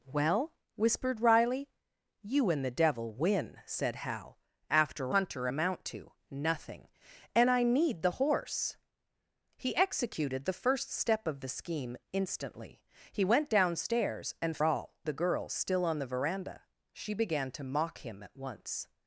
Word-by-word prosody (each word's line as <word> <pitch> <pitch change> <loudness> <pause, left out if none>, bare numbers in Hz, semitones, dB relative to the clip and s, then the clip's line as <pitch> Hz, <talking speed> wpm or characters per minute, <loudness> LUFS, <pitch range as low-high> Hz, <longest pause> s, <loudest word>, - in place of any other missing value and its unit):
"Well?" 160 - +1 0.2
whispered 230 +2 +1
Riley. 240 +4 +5 0.5
"You 250 +1 +2
and 145 -5 +1
the 130 - -1
devil 120 -5 +2
win," 170 - 0
said - - -2
Hal. - - -7 0.3
"After 150 -3 +2
Hunter 165 -10 +1
amount 160 +8 -1
to? - - -8 0.2
Nothing. 155 +3 -3 0.4
And 240 +2 +7
I 250 -1 +4
need 245 - +3
the 180 -1 +1
horse!" 285 +3 0 0.8
He 255 - -2
executed 160 - +1
the 185 +2 -2
first 260 +1 +1
step 220 -5 +1
of 140 -3 -2
the 130 - -7
scheme 130 -4 -5 0.2
instantly. 195 -1 -5 0.3
He 200 - +2
went 245 +10 +4
downstairs 205 +3 +1
and 165 -1 -1
all 155 -1 0
the 150 -1 -3
girl 180 +1 0
still 185 -1 0
on 160 -3 0
the 140 - -3
veranda. 145 +10 -3 0.3
She 210 - -6
began 155 - -1
to 140 - -8
mock 150 +5 -2
him 105 -7 -11
at - - -18
once. 135 -6 -6
175 Hz, 150 wpm, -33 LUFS, 140-230 Hz, 0.8 s, And